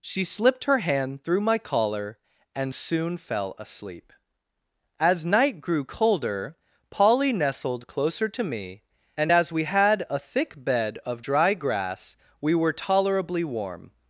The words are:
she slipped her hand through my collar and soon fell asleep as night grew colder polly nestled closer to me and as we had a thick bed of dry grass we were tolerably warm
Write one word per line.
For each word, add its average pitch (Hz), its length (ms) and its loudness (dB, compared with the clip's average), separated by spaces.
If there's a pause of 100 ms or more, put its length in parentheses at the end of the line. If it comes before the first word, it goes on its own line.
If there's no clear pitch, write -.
she - 220 -2
slipped 240 420 2
her 277 140 2
hand 139 440 -2
through 180 180 0
my 220 160 2
collar 107 600 -2 (380)
and 135 200 -2
soon 165 440 -2
fell 101 400 -4
asleep 95 540 -12 (880)
as 170 240 4
night 208 360 2
grew 151 240 -2
colder 127 720 0 (340)
polly 254 420 4
nestled 135 540 -2
closer 160 420 -2
to 220 140 -6
me 104 400 -6 (340)
and 156 160 2
as 170 220 4
we 160 120 0
had 202 460 2
a 139 100 -2
thick - 360 -4
bed 120 480 -2
of 120 200 -6
dry 151 320 2
grass 107 640 -4 (260)
we 151 120 2
were 160 200 2
tolerably 190 680 0
warm 98 480 -6 (180)